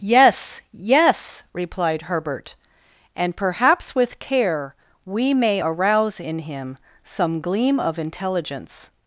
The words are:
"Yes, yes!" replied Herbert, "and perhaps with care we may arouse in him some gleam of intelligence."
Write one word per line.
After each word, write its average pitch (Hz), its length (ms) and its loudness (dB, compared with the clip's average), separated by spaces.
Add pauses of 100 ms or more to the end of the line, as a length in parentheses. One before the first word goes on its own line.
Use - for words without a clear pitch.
"Yes, 233 600 4 (100)
yes!" 262 800 2
replied 170 500 -2
Herbert, 156 520 -6 (640)
"and 180 180 -2
perhaps 240 640 0
with 247 240 0
care 170 560 -2 (300)
we 226 260 -2
may 220 300 2
arouse 196 600 0
in 160 200 -6
him 139 400 -10 (240)
some 165 380 -2
gleam 233 380 0
of 160 200 -2
intelligence." 160 920 -6 (180)